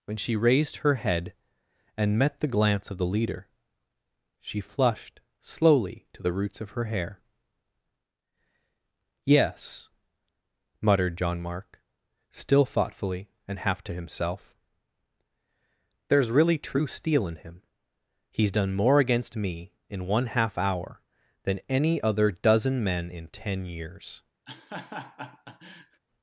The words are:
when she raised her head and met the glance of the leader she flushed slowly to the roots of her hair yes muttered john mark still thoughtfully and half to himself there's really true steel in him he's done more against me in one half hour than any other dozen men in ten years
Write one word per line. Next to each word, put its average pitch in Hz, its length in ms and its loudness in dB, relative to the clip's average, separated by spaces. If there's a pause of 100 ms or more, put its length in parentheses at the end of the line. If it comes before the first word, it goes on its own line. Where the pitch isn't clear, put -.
when 107 120 -6
she 113 180 -2
raised 127 420 4
her 147 180 2
head 90 380 -2 (600)
and 104 220 2
met 135 220 2
the 151 80 0
glance 104 440 2
of 95 60 -6
the 92 80 0
leader 101 420 -2 (920)
she - 200 -8
flushed - 640 -2 (180)
slowly 135 760 2
to - 100 -16
the 90 100 2
roots 98 300 -4
of 104 80 -10
her 117 140 -4
hair 98 360 -4 (2000)
yes - 640 2 (920)
muttered 92 380 2
john 87 240 -2
mark 87 400 -10 (480)
still - 340 2
thoughtfully 95 680 -4 (160)
and 95 120 -6
half - 260 -2
to 87 100 -8
himself 87 600 -6 (1500)
there's 139 220 4
really 165 260 4
true 147 300 -2
steel 135 420 -2
in 82 80 -6
him 87 260 -16 (680)
he's 104 180 2
done 98 240 0
more 117 240 4
against 123 380 0
me 87 380 -6 (160)
in 92 160 -6
one 113 220 0
half 113 280 -2
hour 92 460 -4 (400)
than 98 260 -2
any 151 340 0
other 107 280 2
dozen 113 520 2
men 87 280 -2
in 82 180 -12
ten 95 380 -6
years 85 560 -12 (2000)